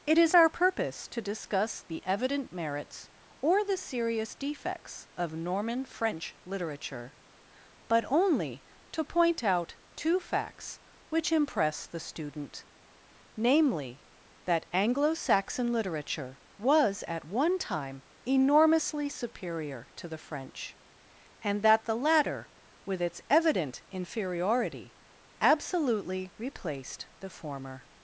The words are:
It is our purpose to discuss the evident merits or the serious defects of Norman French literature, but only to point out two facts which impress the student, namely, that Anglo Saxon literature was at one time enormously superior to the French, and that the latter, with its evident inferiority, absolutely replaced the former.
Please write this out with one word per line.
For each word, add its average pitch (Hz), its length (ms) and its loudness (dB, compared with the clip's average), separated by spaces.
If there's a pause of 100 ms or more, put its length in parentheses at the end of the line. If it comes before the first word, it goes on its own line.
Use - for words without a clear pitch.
It 311 100 6
is 330 180 6
our 330 140 8
purpose - 580 -2
to - 140 -6
discuss 202 600 -4
the - 220 -8
evident 247 480 -2
merits 151 560 -6 (320)
or 381 240 2
the 381 140 -2
serious 233 560 -4
defects - 840 -8
of 160 180 -2
Norman 208 520 -4
French - 580 -6
literature, 147 720 -8 (720)
but 226 220 4
only 247 520 2 (300)
to 311 140 -2
point 339 360 2
out 180 340 0 (200)
two 339 240 0
facts - 600 -6 (280)
which 320 240 0
impress 226 540 0
the 165 140 -8
student, - 680 -10 (720)
namely, 214 680 2 (400)
that 170 280 0
Anglo 247 420 2
Saxon 240 580 0
literature 156 680 -4 (180)
was 247 500 2
at 165 160 -4
one 285 340 0
time 139 440 -6 (240)
enormously 294 840 4
superior 160 880 -6
to 165 140 -10
the 156 80 -8
French, - 580 -10 (680)
and 202 200 0
that 220 240 6
the 226 100 0
latter, 247 540 0 (340)
with 190 160 -4
its 175 300 -2
evident 277 600 2
inferiority, 185 1040 -2 (460)
absolutely 220 960 2
replaced 165 680 -8 (140)
the 190 100 -8
former. 135 560 -10 (180)